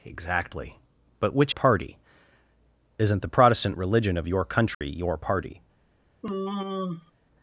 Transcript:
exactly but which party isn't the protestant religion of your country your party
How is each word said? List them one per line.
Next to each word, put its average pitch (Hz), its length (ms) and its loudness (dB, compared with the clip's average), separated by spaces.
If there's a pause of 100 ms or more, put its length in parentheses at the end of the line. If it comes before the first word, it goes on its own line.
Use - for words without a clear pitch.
exactly 85 760 -6 (400)
but 104 160 0
which 143 180 2
party - 480 2 (1000)
isn't 104 240 2
the 92 60 -8
protestant 113 500 4
religion 95 400 2
of 80 80 -4
your 92 180 0
country 98 460 -2
your 82 260 -4
party - 460 -6 (1800)